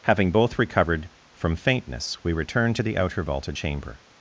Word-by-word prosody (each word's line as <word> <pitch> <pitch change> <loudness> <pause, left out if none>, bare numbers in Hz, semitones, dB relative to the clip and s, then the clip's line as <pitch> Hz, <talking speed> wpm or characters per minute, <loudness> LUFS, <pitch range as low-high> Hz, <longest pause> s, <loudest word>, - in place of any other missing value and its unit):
Having 100 -5 +4
both 115 +4 +4
recovered 85 0 +2 0.2
from 85 -2 -2
faintness, 85 - -1
we 85 - 0
returned 80 +9 +1
to 125 - 0
the 110 -1 -2
outer 95 +1 0
vaulted 70 -5 -5
chamber. 70 -2 -6
90 Hz, 170 wpm, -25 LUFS, 80-110 Hz, 0.2 s, Having